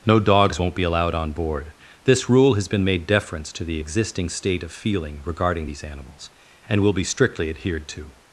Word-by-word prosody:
No 110 0 +7
dogs 100 -2 +4
won't 90 0 -2
be 90 - 0
allowed 85 0 0
on 80 -2 -3
board. 80 -1 -6 0.3
This 130 -1 +4
rule 130 +2 +7
has 100 -2 -2
been 100 -3 0
made 90 -3 +1
deference 90 -7 -1
to 90 - -8
the 80 -1 -5
existing 85 +3 -3
state 90 +1 -3
of 85 - -10
feeling 80 -6 -5
regarding 85 -1 -2
these 75 -1 -11
animals, 75 -2 -15 0.4
and 105 - +2
will 105 +1 +4
be 95 -2 -2
strictly 80 - 0
adhered 80 -1 -6
to. 75 -2 -13
85 Hz, 200 wpm, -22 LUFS, 80-100 Hz, 0.4 s, No